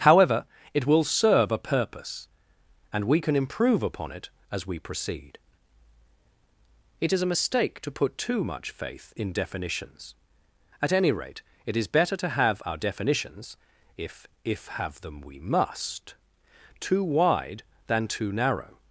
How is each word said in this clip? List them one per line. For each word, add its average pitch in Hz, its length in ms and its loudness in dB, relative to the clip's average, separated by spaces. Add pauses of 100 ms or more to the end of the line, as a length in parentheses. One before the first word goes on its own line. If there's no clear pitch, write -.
However, 151 440 8 (280)
it 127 140 0
will 156 160 6
serve 147 480 4
a 113 80 0
purpose, - 680 -4 (640)
and 104 120 -2
we 139 180 2
can 151 140 0
improve 143 480 2
upon 85 280 -4
it - 200 -14 (200)
as 98 140 -6
we 90 140 -4
proceed. 76 580 -8 (1600)
It 165 140 0
is 185 80 0
a 180 120 0
mistake - 500 -2
to 147 100 -8
put - 260 0
too 226 280 -2
much 73 260 -8
faith - 460 -12
in 98 160 -4
definitions: - 840 -6 (680)
at 147 120 0
any 185 180 4
rate 71 300 -6 (240)
it 107 100 -6
is 110 120 0
better 160 280 4
to - 140 -6
have 120 380 2
our 82 100 -4
definitions 101 800 -4 (400)
(if - 300 -12 (180)
if 110 220 -4 (100)
have 80 240 -8
them 73 220 -12
we 69 160 -14
must) - 760 -4 (640)
too 196 240 0
wide 139 600 0 (240)
than 113 200 2
too 107 240 -2
narrow. 107 460 -2 (140)